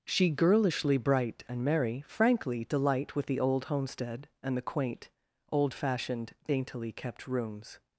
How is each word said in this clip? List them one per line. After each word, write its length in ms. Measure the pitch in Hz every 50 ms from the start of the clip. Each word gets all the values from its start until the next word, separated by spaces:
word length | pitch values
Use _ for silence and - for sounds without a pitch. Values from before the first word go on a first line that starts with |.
| _
She 240 | - - - 185 170
girlishly 680 | 147 - 165 170 202 226 220 180 - - - 143 139
bright 460 | 131 110 139 139 131 127 113 - - -
and 160 | - 123 123 120
merry, 400 | 143 156 160 127 113 117 131 147
frankly 580 | - - - 220 240 254 226 - 127 123 117 113 _
delight 480 | - 139 139 143 135 127 147 - -
with 100 | 147 139
the 140 | - 135 123
old 260 | 127 131 131 135 131
homestead 640 | - 151 143 135 131 - - 123 120 117 135 139 _ _ _
and 140 | - 131 127
the 60 | 123
quaint, 480 | - - - 147 135 123 117 - - - _ _ _ _ _ _ _ _
old 220 | - 147 143 139 -
fashioned, 600 | - - 135 127 120 - - 127 117 117 - - _ _
daintily 480 | - 147 131 127 - - 123 113 113
kept 360 | - - - 127 - - - 135
rooms. 520 | 127 127 117 110 107 104 107 - - - _ _ _